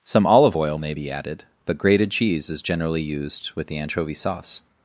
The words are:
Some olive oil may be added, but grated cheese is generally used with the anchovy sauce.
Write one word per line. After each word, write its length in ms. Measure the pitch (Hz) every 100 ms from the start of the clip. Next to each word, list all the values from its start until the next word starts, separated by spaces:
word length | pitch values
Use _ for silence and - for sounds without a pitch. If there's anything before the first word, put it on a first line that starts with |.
Some 220 | - 110
olive 320 | 90 117 143 82
oil 220 | 78 78
may 160 | 76
be 200 | 73 69
added, 340 | 69 71 80 _ _
but 120 | - 82
grated 340 | 98 101 104
cheese 380 | - 113 82 -
is 120 | 78
generally 400 | - 85 80 80
used 500 | 76 73 73 - - -
with 120 | 76
the 100 | 76
anchovy 360 | 76 - 78
sauce. 480 | 76 - 87 - - _ _